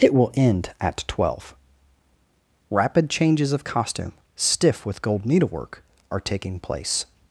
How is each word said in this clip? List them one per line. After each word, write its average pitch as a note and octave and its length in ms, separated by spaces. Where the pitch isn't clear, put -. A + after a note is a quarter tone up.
It F#3 140
will B2 200
end A2+ 360
at F2 260
twelve. - 480
Rapid A#2+ 360
changes D3+ 460
of C#3+ 100
costume, - 500
stiff - 480
with - 200
gold G#2+ 240
needlework, B2 560
are G2 100
taking F#2+ 400
place. - 460